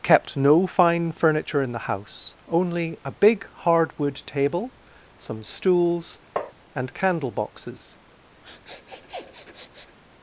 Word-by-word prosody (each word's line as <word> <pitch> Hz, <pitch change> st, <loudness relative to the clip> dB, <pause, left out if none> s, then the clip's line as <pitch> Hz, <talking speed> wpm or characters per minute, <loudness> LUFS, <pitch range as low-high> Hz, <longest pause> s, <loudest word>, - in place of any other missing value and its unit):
Kept -, -, +4 dB
no 145 Hz, +6 st, +5 dB
fine 170 Hz, -2 st, +3 dB
furniture 155 Hz, -2 st, +1 dB
in 125 Hz, -3 st, -3 dB
the 115 Hz, -, -6 dB
house, 100 Hz, +1 st, -6 dB
only 170 Hz, -2 st, -1 dB
a 135 Hz, -, -6 dB
big 210 Hz, 0 st, +4 dB
hardwood 160 Hz, -4 st, 0 dB
table, 150 Hz, -, -1 dB, 0.5 s
some 110 Hz, 0 st, -9 dB
stools, 175 Hz, -, 0 dB, 0.6 s
and 125 Hz, 0 st, -5 dB
candle 170 Hz, -9 st, 0 dB
boxes. -, -, -8 dB
165 Hz, 100 wpm, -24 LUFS, 140-175 Hz, 0.6 s, no